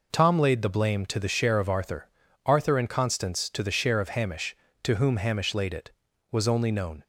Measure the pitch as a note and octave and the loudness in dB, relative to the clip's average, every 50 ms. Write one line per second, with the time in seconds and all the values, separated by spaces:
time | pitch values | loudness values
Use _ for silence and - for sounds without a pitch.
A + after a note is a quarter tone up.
0 | _ _ - - D#3+ E3+ F3 E3 D3 C#3 C3 A#2 G#2+ G#2 F#2 G#2+ G#2+ G#2+ G#2 G2+ | _ _ 2 4 4 4 4 4 4 4 4 2 0 -2 0 2 2 2 2 0
1 | F#2+ - - G#2+ F#2+ G2 - - - A#2+ A2 G#2+ G2 G2 F#2+ F#2+ F2+ - F2+ D2 | -2 -4 -4 -4 -2 -2 -2 0 2 2 2 2 0 0 -2 -2 -2 -6 -8 -10
2 | - _ _ _ _ _ _ _ _ - C#3 D3+ - - C#3+ C3 A#2+ - - - | -10 _ _ _ _ _ _ _ _ 2 2 2 4 2 0 0 0 0 0 0
3 | B2+ A#2+ - - - F#2 E2+ - - - - - G#2 G2+ - - - B2+ A#2 G#2+ | 0 0 -2 -4 -4 -4 -4 -4 -6 -6 -6 -4 -4 -2 -2 -2 0 0 0 0
4 | G2 - - B2 A2+ F#2+ D#2+ D#2 - - - _ _ _ _ _ - - A#2 F#2+ | -2 -2 -4 -4 -4 -4 -4 -6 -8 -10 -10 _ _ _ _ _ -2 -2 2 2
5 | C3+ C#3 B2 G2+ F#2 A#2 A2 G#2 F#2+ - - G#2 G2 F#2 E2 E2 - - _ _ | 2 2 2 0 0 0 -2 -2 -2 -2 -2 -2 -2 -2 -4 -8 -12 -14 _ _
6 | _ _ _ _ _ _ - A2+ G2+ A#2 A#2 A#2 A#2 A2+ G#2+ G2+ F#2 E2+ D#2 D2+ | _ _ _ _ _ _ -2 0 2 2 2 2 2 0 0 -2 -4 -4 -8 -10
7 | - | -14